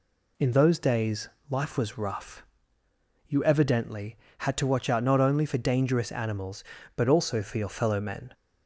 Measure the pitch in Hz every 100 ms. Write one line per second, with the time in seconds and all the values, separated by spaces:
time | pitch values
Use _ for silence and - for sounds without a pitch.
0 | _ _ _ _ 135 127 156 165 139 117
1 | 110 107 - _ - 135 143 - 110 -
2 | 101 95 - - - _ _ _ _ _
3 | _ _ _ 143 156 147 139 120 113 107
4 | 104 - _ _ - - 135 127 - 117
5 | 123 135 135 143 151 127 123 127 131 123
6 | 110 - 113 101 95 98 - - - -
7 | 120 160 - 113 98 113 101 - 113 101
8 | 101 98 127 - _ _